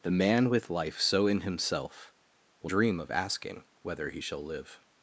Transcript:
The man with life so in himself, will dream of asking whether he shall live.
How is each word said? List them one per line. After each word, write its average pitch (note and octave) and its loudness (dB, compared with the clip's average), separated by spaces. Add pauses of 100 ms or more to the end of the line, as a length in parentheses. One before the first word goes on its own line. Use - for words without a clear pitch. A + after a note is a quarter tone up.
The F2 0
man G#2+ 6
with A#2 2
life D#2+ -2
so G2+ 4
in G2+ 2
himself, E2+ -4 (500)
will D#2+ -6
dream F#2+ 2
of D2 -8
asking F#2 -6 (200)
whether D#2 -6
he C#2 -8
shall D2 -8
live. D2 -10 (220)